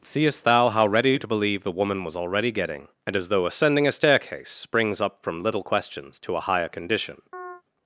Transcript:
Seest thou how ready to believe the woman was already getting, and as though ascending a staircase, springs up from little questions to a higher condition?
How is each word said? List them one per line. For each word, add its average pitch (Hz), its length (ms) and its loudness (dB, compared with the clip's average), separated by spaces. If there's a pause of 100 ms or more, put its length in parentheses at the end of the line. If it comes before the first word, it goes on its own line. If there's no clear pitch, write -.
Seest 151 400 -2
thou 120 260 6
how 110 180 4
ready 123 320 2
to - 80 -8
believe 104 360 0
the 98 80 -2
woman 98 340 -2
was 80 120 -8
already 95 340 -2
getting, 80 380 -6 (180)
and 95 80 -6
as 92 140 -2
though 95 160 2
ascending 143 420 2
a 135 60 2
staircase, 131 560 2
springs 110 500 -2
up 101 240 -4
from 85 200 -6
little 104 200 -2
questions 80 600 -6
to 90 160 -6
a 78 40 -4
higher 87 280 0
condition? 87 520 -6 (640)